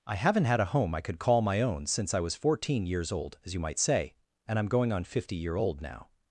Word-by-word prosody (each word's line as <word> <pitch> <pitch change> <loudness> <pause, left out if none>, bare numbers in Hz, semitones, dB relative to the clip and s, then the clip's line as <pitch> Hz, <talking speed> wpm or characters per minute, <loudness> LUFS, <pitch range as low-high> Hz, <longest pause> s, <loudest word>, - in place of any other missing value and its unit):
I - - -4
haven't 205 0 +4
had 120 -1 +3
a 105 - +4
home 135 - +1
I 80 - -3
could 85 - -7
call 120 -1 +5
my 100 0 +1
own 110 - -1
since - - 0
I 95 - +2
was 85 -2 -2
fourteen 145 -7 0
years 90 -2 -3
old, - - -6
as 90 - -8
you 95 - -4
might 80 -3 -4
say, - - +2 0.3
and 110 -1 0
I'm 105 - 0
going 125 +1 +2
on 95 -4 -2
fifty 95 - -5
year 85 0 -4
old - - -1
now. - - -12
100 Hz, 265 wpm, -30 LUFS, 85-125 Hz, 0.3 s, call